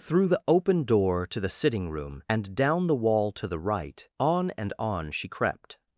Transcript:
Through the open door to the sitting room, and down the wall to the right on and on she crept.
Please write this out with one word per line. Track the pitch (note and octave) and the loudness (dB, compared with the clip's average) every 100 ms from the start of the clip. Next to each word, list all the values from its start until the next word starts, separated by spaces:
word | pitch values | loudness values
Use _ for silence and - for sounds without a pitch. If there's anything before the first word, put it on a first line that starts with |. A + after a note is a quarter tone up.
Through | - E3+ F#3+ | 2 2 4
the | F3 - | 2 4
open | E3+ F#3+ F3+ | 4 4 0
door | A#2+ A2 F#2+ F2+ F2+ | 4 4 4 0 -2
to | A2+ | -4
the | F#2+ | -2
sitting | - D3+ A2+ F2 | 0 0 0 -4
room, | D#2 C#2+ C#2 - | -6 -8 -12 -4
and | A2 G2 | -4 -2
down | F#2+ C#3 E3+ F3+ | 0 2 2 2
the | |
wall | C3+ A2 A2 G#2 | 2 2 2 0
to | - G2+ | -4 -6
the | E2 | -4
right | F2+ G#2 C#2+ - - _ | -2 -4 -4 -12 -18 _
on | C#3 F3+ F3+ | 0 0 -2
and | - G2+ - | -4 -8 -4
on | A2 F#2 D2+ | -4 -4 -6
she | - F#2 | -8 -10
crept. | - A2+ - _ - _ | -2 -2 -2 _ -20 _